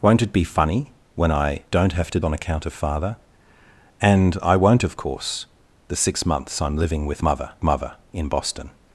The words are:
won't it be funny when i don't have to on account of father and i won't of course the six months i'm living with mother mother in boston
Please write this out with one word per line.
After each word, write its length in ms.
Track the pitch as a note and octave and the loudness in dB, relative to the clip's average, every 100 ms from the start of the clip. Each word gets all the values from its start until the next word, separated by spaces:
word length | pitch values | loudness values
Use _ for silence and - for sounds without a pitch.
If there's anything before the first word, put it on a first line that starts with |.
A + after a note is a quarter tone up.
won't 220 | G#2 A#2 | 6 4
it 100 | A2 | 2
be 100 | G2 | 0
funny 520 | E2+ - D#2 G2+ D3 _ _ | 0 0 0 0 -6 _ _
when 180 | - E2 | -2 0
i 300 | D2+ D2 C#2+ _ | 2 0 -4 _
don't 240 | F2 F#2 | 0 2
have 160 | F2 E2+ | 0 -2
to 80 | - | -2
on 80 | D#2+ | -2
account 340 | D#2 - D#2 D#2+ | -4 -4 -4 -6
of 60 | |
father 460 | - D2+ D2+ F#2 A2+ _ _ _ _ _ _ _ _ | -6 -4 -4 -6 -8 _ _ _ _ _ _ _ _
and 380 | G2+ G2 F#2 F2+ | 4 6 4 2
i 140 | E2+ F#2+ | 2 4
won't 260 | F#2+ B2 | 6 4
of 140 | F2+ - | 2 -4
course 500 | - C2+ - - - _ _ _ _ | -8 -8 -8 -10 -12 _ _ _ _
the 80 | - | -2
six 280 | - - | -2 -2
months 380 | - D2 - - | -2 -2 -4 -6
i'm 160 | D2 D2+ | -2 -2
living 280 | E2 D#2 D2 | -2 -2 -4
with 200 | D2 | -2
mother 280 | D#2+ C#2+ B1 - | -2 -2 -6 -4
mother 280 | D#2 D2 - - _ | -2 0 -4 -14 _
in 160 | - D2+ | -8 -4
boston 420 | C#2+ - - C2+ _ _ | -4 -4 -10 -16 _ _